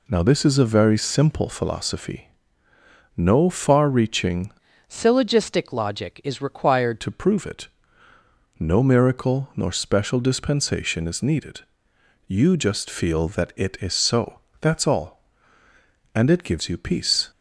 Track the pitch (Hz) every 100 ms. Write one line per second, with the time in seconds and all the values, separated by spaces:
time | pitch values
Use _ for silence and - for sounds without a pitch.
0 | _ 92 87 147 151 135 117 110 110 107
1 | - - 151 - - - - 85 - -
2 | - - _ _ _ _ _ _ _ _
3 | _ - 87 120 180 - - 143 147 123
4 | 110 - 90 87 92 _ _ _ _ -
5 | 226 254 220 226 - 180 - 120 104 101
6 | 87 - 143 127 139 - 156 131 120 113
7 | - - - 170 - - - _ _ _
8 | _ _ _ _ _ _ 80 95 135 123
9 | 127 127 131 131 135 - 92 - - 101
10 | 101 127 127 131 - 143 - 90 80 82
11 | 82 82 127 156 - - _ _ _ _
12 | _ _ _ 95 160 175 101 98 - -
13 | 87 78 82 95 85 - 92 - 92 -
14 | - 117 104 - _ _ 156 160 - 107
15 | 76 _ _ _ _ _ _ _ _ _
16 | _ 110 127 175 - 80 - 87 - 87
17 | - - - _